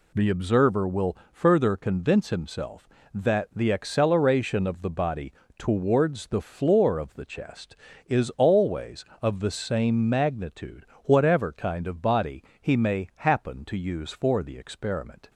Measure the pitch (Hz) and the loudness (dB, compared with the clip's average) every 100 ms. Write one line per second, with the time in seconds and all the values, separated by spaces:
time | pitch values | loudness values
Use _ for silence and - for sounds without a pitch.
0 | _ 101 104 92 90 117 135 101 95 95 | _ 0 0 0 2 4 4 2 -2 0
1 | 92 - _ _ 170 175 120 98 - 92 | -2 -4 _ _ 4 4 2 0 -2 -2
2 | 90 202 - 92 78 - 60 - _ _ | 2 2 2 -6 -6 -8 -10 -12 _ _
3 | _ 104 104 107 - 107 117 98 - - | _ -4 0 0 -2 -2 0 0 -2 0
4 | 156 170 139 135 120 104 95 87 92 82 | 2 4 4 2 0 -2 -2 -4 -6 -4
5 | 87 76 69 _ _ - - 104 92 120 | -4 -4 -10 _ _ -8 -2 -2 2 2
6 | 156 127 - 113 - - 143 214 170 80 | 0 -4 -6 -6 -6 -4 2 4 4 0
7 | 76 - - - - - - - - - | -6 -12 -14 -14 -14 -18 -20 -20 -20 -20
8 | _ 127 120 - 139 196 180 78 60 - | _ 0 0 2 4 6 2 -2 -8 -16
9 | - - 113 98 101 - - 113 117 113 | -20 -4 -4 0 -4 -4 -4 0 2 2
10 | 113 127 151 120 85 - 69 62 - - | 2 0 0 -2 -10 -10 -16 -16 -20 -12
11 | - 139 151 170 92 - 101 85 87 87 | 4 4 6 2 -2 -4 -4 -4 -6 -2
12 | 110 117 78 67 _ _ - 127 110 98 | 0 0 0 -8 _ _ 0 2 2 0
13 | 92 _ 156 143 - 65 73 98 90 85 | -4 _ 0 0 -2 -12 -8 -6 -4 -6
14 | 78 - 131 120 71 64 - - 107 90 | -8 -4 -2 -2 -4 -12 -16 -10 -6 -6
15 | - - - | -8 -18 -20